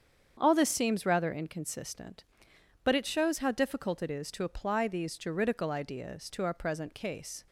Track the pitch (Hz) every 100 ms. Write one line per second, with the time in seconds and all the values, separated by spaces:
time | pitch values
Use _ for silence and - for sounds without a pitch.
0 | _ _ _ - 302 330 294 - 233 208
1 | 190 175 165 147 160 170 151 - - -
2 | - - _ _ - - _ _ 254 269
3 | - 311 320 311 269 226 269 262 202 170
4 | 160 143 160 - 180 - 202 214 226 180
5 | 165 - 170 165 226 226 160 147 143 127
6 | 131 147 - - 180 170 170 156 151 -
7 | 208 151 - - -